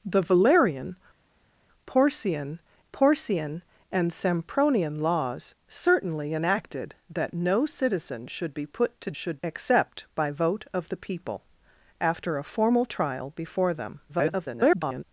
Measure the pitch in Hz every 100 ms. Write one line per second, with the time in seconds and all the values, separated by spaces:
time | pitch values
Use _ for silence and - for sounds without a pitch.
0 | 196 196 170 180 220 349 226 135 151 180
1 | _ _ _ _ _ _ _ _ - 262
2 | 285 - 202 151 143 165 _ _ _ -
3 | 277 302 - 180 151 160 _ _ _ 185
4 | 170 - 185 175 - - 294 247 156 151
5 | 156 170 131 139 - - _ - - 359
6 | 175 156 147 156 170 202 - 135 - -
7 | _ 170 147 170 175 202 294 - 262 185
8 | - 120 127 - 165 143 147 - - _
9 | - 147 - 151 170 - - 240 - -
10 | - - 147 147 165 214 - 185 165 180
11 | - 175 - 101 _ _ _ _ _ _
12 | 170 165 - 147 143 - 220 240 247 -
13 | 151 131 135 - 160 - 185 156 104 -
14 | _ 147 196 196 151 117 277 349 151 127
15 | -